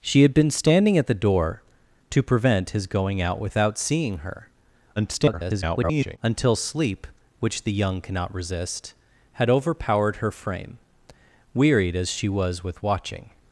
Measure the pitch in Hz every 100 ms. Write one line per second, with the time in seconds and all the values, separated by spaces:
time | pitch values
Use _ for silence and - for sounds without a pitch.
0 | - 139 143 143 151 - 156 170 208 180
1 | 135 104 104 95 82 - _ _ _ _
2 | _ 143 - 123 127 101 90 107 92 101
3 | 95 98 87 92 101 110 107 104 - 160
4 | 143 90 90 - - _ _ _ _ 107
5 | 107 - 147 85 87 101 - 85 - 151
6 | 131 - 113 113 127 110 - 151 139 95
7 | - _ _ _ 113 - - 101 98 92
8 | - 92 90 92 87 87 90 - - _
9 | _ _ _ - 120 131 151 156 - 104
10 | 104 101 110 - - 90 - 120 _ _
11 | - - _ _ _ 120 151 123 90 87
12 | 90 - 107 98 92 87 90 - 104 98
13 | - - - _ _